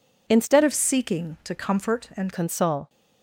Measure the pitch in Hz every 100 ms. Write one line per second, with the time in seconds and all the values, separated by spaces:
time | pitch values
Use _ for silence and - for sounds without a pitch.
0 | _ _ _ 226 - 277 302 - - 269
1 | 240 170 170 151 - 180 - 202 - 240
2 | - - 190 - 170 - 175 143 143 _
3 | _ _